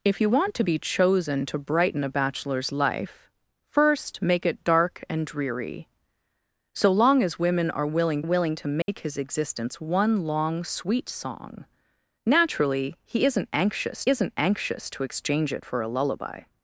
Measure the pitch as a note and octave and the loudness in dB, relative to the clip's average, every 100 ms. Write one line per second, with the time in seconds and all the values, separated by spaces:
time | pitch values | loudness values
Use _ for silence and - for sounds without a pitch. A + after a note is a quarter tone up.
0 | G3+ F#3+ G#3+ B3 G4+ - F3 D#3 - - | 0 2 2 2 0 0 0 0 -2 2
1 | F#3 F#3+ D#3 C#3 C#3 D3 C#3 D#3+ F#3 D3 | 4 4 0 -2 -2 -6 -2 2 2 0
2 | C#3 C#3 C3+ - C#3 C3 B2+ C#3+ C#3 - | -2 0 -2 -2 -4 -4 -2 0 0 0
3 | - - _ _ _ _ _ - D4+ D4 | -8 -10 _ _ _ _ _ 2 4 2
4 | - - E3+ F3 F3 - - E3 F3 - | -4 -4 0 2 0 -2 2 4 2 -4
5 | - D#3+ D#3 D3 C3+ A#2+ F2 - D#3+ _ | -6 -4 -4 -4 -4 -4 -6 -8 -14 _
6 | _ _ _ _ _ _ _ - G3+ F#3+ | _ _ _ _ _ _ _ 2 4 6
7 | A#3+ C#4 F#3 - F3 F3 E3 - D3 D#3+ | 6 6 2 2 0 2 0 0 -2 0
8 | E3+ D3 E3 F3+ E3+ D#3 D3 D3+ E3+ - | 0 0 0 0 0 -2 -2 -2 -4 -4
9 | D3+ C#3+ C3+ - D3+ - A#2 - D#3+ F3+ | -6 -6 -6 -4 -4 -4 -6 -6 -2 2
10 | G#3+ A3 D#3+ D#3 D#3 E3 E3+ - - B3 | 2 2 0 0 0 -2 -4 -6 -2 -2
11 | - - C3+ A2 - - - _ _ _ | -4 -8 -8 -8 -12 -14 -18 _ _ _
12 | _ _ - D#4 E4 - D3 C3+ C3+ - | _ _ 2 4 4 2 0 0 -2 -8
13 | _ - C4+ A3+ - C#3 G3+ - - - | _ 2 2 2 -2 0 0 0 -6 -2
14 | - C4+ F#3+ - D#3+ G#3 - - - - | 0 2 0 0 0 0 -2 -6 -8 -6
15 | C3+ - - D3 D3 - - B2+ A2+ B2 | -6 -4 -2 0 0 -4 -4 -4 -2 -2
16 | C#3+ G2+ - - - _ | -2 -2 -6 -10 -16 _